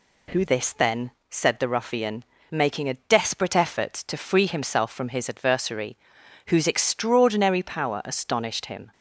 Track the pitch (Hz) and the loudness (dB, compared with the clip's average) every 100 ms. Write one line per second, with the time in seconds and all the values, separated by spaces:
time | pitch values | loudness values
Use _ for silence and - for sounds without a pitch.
0 | _ _ - 175 190 127 - - 120 117 | _ _ -4 -2 2 0 0 0 0 0
1 | 123 _ _ - 131 117 127 123 - 120 | -6 _ _ 0 0 2 0 -2 -2 -4
2 | 107 110 - _ _ 156 147 - 139 131 | -4 -6 -12 _ _ 0 0 0 -4 -6
3 | _ 214 - - 185 175 165 - - - | _ 4 4 -2 2 2 2 -2 -6 -8
4 | - - - 190 202 160 131 123 113 - | -10 -10 2 2 2 -2 0 0 0 -4
5 | 123 123 120 120 131 127 - 107 107 - | -4 -4 -6 -2 0 2 0 -6 -8 -12
6 | _ _ - - - 170 165 - - - | _ _ -20 -20 0 2 2 0 -2 -2
7 | 220 247 247 208 196 185 185 165 135 104 | 2 4 4 4 2 2 -4 -4 -2 -4
8 | - - - 120 117 - - 101 101 _ | -6 -8 -2 -2 -2 -6 -8 -12 -14 _